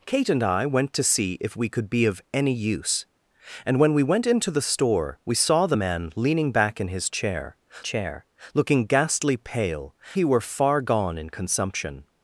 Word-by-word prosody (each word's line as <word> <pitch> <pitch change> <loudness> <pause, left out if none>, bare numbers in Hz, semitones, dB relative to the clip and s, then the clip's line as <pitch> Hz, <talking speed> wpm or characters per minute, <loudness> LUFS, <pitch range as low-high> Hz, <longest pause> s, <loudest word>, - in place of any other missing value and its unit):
Kate 265 0 0
and 125 - +2
I 95 +4 +1
went 135 -1 0
to 140 - 0
see 100 -8 +3
if 105 - -6
we 115 -1 -2
could 115 -3 -5
be 120 +1 +2
of 95 -4 -1
any 135 0 +1
use, 110 -4 -1 0.6
and 130 +1 +1
when 155 0 +6
we 145 -1 +4
went 195 - +1
into 230 -4 +2
the 145 - 0
store - - 0
we 120 - -2
saw 165 - +4
the 110 - +1
man 85 -5 -3
leaning 145 +3 +1
back 105 -1 +2
in 95 - -3
his 95 -1 -3
chair - - -4 0.3
chair, - - -5 0.3
looking 145 -4 +2
ghastly 140 +1 +2
pale, 90 - -5 0.2
he 190 -3 +1
were 130 -6 +3
far 140 +6 +1
gone 105 -9 -1
in 80 0 -10
consumption. 90 -6 -3
120 Hz, 190 wpm, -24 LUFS, 95-145 Hz, 0.6 s, when